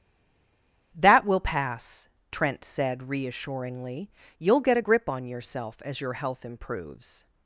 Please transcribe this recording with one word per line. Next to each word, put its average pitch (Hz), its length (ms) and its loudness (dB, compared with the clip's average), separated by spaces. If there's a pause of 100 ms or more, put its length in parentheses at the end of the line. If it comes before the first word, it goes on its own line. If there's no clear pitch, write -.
(960)
"That 196 300 8
will 190 160 4
pass," 135 680 -4 (240)
Trent - 320 -2
said 131 460 -2
reassuringly, 127 1000 -6 (280)
"you'll 202 200 4
get 247 200 4
a 240 40 2
grip 226 300 2
on 131 180 -6
yourself 120 560 -6
as 135 180 -8
your 131 120 -4
health 131 320 -6
improves." 104 800 -8 (200)